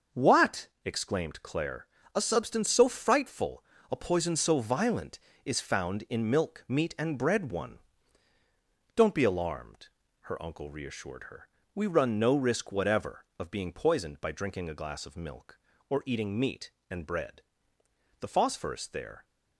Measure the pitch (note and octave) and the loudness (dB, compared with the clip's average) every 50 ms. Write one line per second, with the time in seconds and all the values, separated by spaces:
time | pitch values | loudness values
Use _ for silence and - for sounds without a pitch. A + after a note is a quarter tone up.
0 | _ _ _ B2+ B2+ E3 B3+ E4 E4 - - - - _ _ _ _ F#2+ - - | _ _ _ 4 6 8 8 8 6 4 2 -8 -14 _ _ _ _ -8 -6 -6
1 | - - G2+ F#2 E2+ D#2 - - - - - E2+ D2+ C#2 B1+ B1 - _ _ _ | -4 -2 -2 -2 -2 -4 -8 -12 -18 -6 -4 -2 -2 -2 -4 -10 -14 _ _ _
2 | _ - _ G3+ - - A3+ A#3 A3 - - A3+ G#3 - - - A#3+ C4 - - | _ -4 _ -2 0 2 0 0 0 0 -4 -2 0 2 6 6 6 6 6 -2
3 | - - A#3 D4 C4+ - - - F#2+ - C2 - _ _ _ - _ _ E3+ - | 2 4 4 4 2 -2 -4 -4 -4 -4 -4 -10 _ _ _ -20 _ _ -8 -8
4 | - - F3 F3 D#3+ E3+ E3+ D3+ - - D#3+ C#3 A2+ G#2+ B2 D3+ A3 B3 G3+ G#2+ | -2 0 0 0 2 0 0 0 2 2 2 2 2 0 0 2 2 0 0 -2
5 | D#2 C#2 - - _ _ _ _ _ C#3+ B2 - - - - G2+ F2+ F2 F#2+ G#2 | -4 -8 -14 -20 _ _ _ _ _ -4 -4 -4 0 0 0 0 0 0 -2 -4
6 | - _ B2 A2+ A2+ A2 B2 D#3 D#3 - _ - - - B2 D3 D#3+ E3 - - | -4 _ -2 -2 0 2 2 2 2 0 _ -20 -6 -2 0 0 0 -2 -4 -6
7 | D3+ E3 D3+ A#2 B2+ D#3 G3+ A3+ F3+ A#2+ F2 E2 C#2 A#1 G#1+ - _ _ _ _ | -4 -4 -2 0 0 0 0 0 -2 -4 -6 -6 -6 -8 -12 -20 _ _ _ _
8 | _ _ _ _ _ _ _ _ _ _ _ _ _ _ _ _ _ _ _ - | _ _ _ _ _ _ _ _ _ _ _ _ _ _ _ _ _ _ _ 4
9 | A3+ G#3+ - D#3 B2+ G#2 F2+ F2 E2+ E2+ D2+ B1 A#1+ A#1 - _ - - _ _ | 4 6 6 4 4 4 4 2 -2 -2 -4 -6 -10 -18 -20 _ -20 -20 _ _
10 | _ _ _ _ _ - E2+ - E2 E2 D#2 - D2+ D2 C#2+ D2+ C#2+ C2+ - - | _ _ _ _ _ -8 -8 -6 -6 -10 -8 -10 -12 -10 -10 -10 -10 -10 -12 -12
11 | - C#2 B1+ B1+ - - - - - _ _ _ _ _ _ G3 G#3+ G#3 E3 D#3+ | -12 -14 -14 -14 -16 -16 -18 -20 -20 _ _ _ _ _ _ -4 -4 4 4 4
12 | C3+ B2 A2 G#2+ A2+ A#2+ C#3 D3 C3 A#2+ A2+ - - - G2 G2 F#2 G2+ G#2+ G#2 | 4 4 2 4 4 4 4 4 4 2 0 0 -4 -4 -2 0 2 2 2 2
13 | - - - - - _ _ - F2+ - - G2+ F#2 F2 - - - D#3 E3+ C3 | 0 -4 -12 -12 -20 _ _ -12 -10 -6 -4 -6 -6 -6 -8 0 2 2 2 2
14 | F2 D2+ D2 - - E2+ D#2 - G2 G2 - G2 F2 E2 D2+ - D#2 D2+ D2 - | -2 -8 -10 -8 -8 -8 -6 -6 -6 -6 -6 -6 -8 -8 -8 -8 -8 -8 -8 -10
15 | - D#2+ - - E2 D#2 C2 B1 _ - - _ _ _ _ _ _ _ C#3 C#3 | -12 -12 -10 -10 -8 -8 -10 -12 _ -20 -20 _ _ _ _ _ _ _ -4 -2
16 | - C3+ B2 A2 G#2+ G2+ G2 A2+ C3+ A#2+ D2+ - - - _ _ _ _ F#2 F2+ | -2 -2 -2 -2 -2 -2 0 0 -2 -2 -2 -8 -14 -18 _ _ _ _ -10 -10
17 | D#2+ D2 E2+ E2 D2 - - - _ _ _ _ _ _ _ _ _ _ _ _ | -6 -4 -4 -4 -4 -6 -12 -20 _ _ _ _ _ _ _ _ _ _ _ _
18 | _ _ _ _ - - - F3+ A3+ - - - - D2 B1 - - - - D2 | _ _ _ _ -12 -2 2 2 2 2 0 -4 -6 -6 -6 -8 -10 -10 -10 -10
19 | B1 G#1+ G#1+ - _ _ _ _ _ _ _ | -10 -10 -14 -18 _ _ _ _ _ _ _